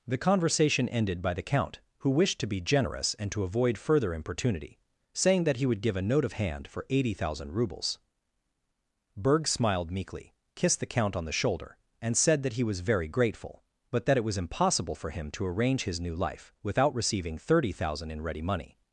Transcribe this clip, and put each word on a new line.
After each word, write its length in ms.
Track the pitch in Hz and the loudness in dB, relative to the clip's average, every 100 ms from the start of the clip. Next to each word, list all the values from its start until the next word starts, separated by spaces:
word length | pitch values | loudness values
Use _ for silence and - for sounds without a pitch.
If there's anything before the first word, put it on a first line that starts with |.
| - | -4
The 100 | 120 | 0
conversation 720 | 180 196 165 - 151 - 123 | 2 4 2 4 4 4 0
ended 320 | 117 101 90 | 2 0 0
by 140 | 90 | -2
the 80 | 87 | -2
count, 360 | - 139 80 - _ _ | 0 0 0 -6 _ _
who 100 | 139 | 0
wished 300 | 135 190 - | 2 2 0
to 80 | 110 | -2
be 120 | 98 | -2
generous 540 | 87 143 95 67 - | 2 2 2 -2 -6
and 180 | - 104 | -4 -4
to 120 | 107 | -2
avoid 340 | 92 110 123 110 | -2 2 0 0
further 380 | - 151 104 | 2 2 2
importunity, 640 | 80 78 87 127 85 73 - _ _ _ | -4 -6 -2 -2 -2 -6 -18 _ _ _
saying 300 | - 185 190 | 0 2 4
that 140 | 160 120 | 2 0
he 100 | 135 | 0
would 140 | 107 | 2
give 140 | 110 | 0
a 60 | 95 | 0
note 240 | 98 143 | 0 0
of 80 | 123 | 0
hand 340 | - 98 71 69 | -2 -2 -4 -8
for 200 | - - | -10 -2
eighty 240 | 135 127 | 0 0
thousand 380 | 95 82 76 73 | -2 -4 -4 -4
rubles. 480 | 90 113 - - - _ _ _ _ _ _ _ _ _ _ _ | -2 -2 -2 -6 -6 _ _ _ _ _ _ _ _ _ _ _
Berg 320 | - 117 156 151 | -2 2 2 2
smiled 440 | - 113 92 85 | 0 2 2 0
meekly, 420 | 95 92 78 - _ _ | -4 -6 -10 -14 _ _
kissed 240 | - 175 - | -2 0 0
the 80 | - | -2
count 280 | 127 104 | 0 0
on 100 | 95 | 0
the 60 | 80 | -4
shoulder, 460 | - 127 85 - - _ _ | 0 0 -2 -6 -18 _ _
and 160 | 113 117 | -2 2
said 240 | - 156 | 4 4
that 120 | 135 | 0
he 100 | 113 | 0
was 160 | 113 92 | 0 0
very 280 | 90 104 80 | 2 2 2
grateful, 560 | 127 117 - - - _ _ _ | 2 2 0 -14 -16 _ _ _
but 160 | 120 131 | -2 2
that 100 | 135 | 2
it 60 | |
was 160 | 107 98 | 2 -2
impossible 560 | 87 - 185 - 82 | -4 0 2 2 -2
for 160 | 78 82 | -6 -6
him 180 | 73 76 | -6 -8
to 160 | - | -4
arrange 380 | 95 87 123 131 | -2 0 2 0
his 160 | - 85 | -2 -4
new 160 | 85 | -4
life 360 | 82 82 - - _ | -2 -4 -4 -18 _
without 320 | 101 110 143 | -2 2 2
receiving 420 | 127 - 101 85 | 2 -2 -2 -4
thirty 380 | 80 - 165 120 | -8 2 2 2
thousand 360 | - 80 76 80 | -2 -4 -4 -6
in 120 | 78 | -6
ready 200 | 80 78 | -6 -4
money. 380 | 85 95 - _ _ | -2 -2 -4 _ _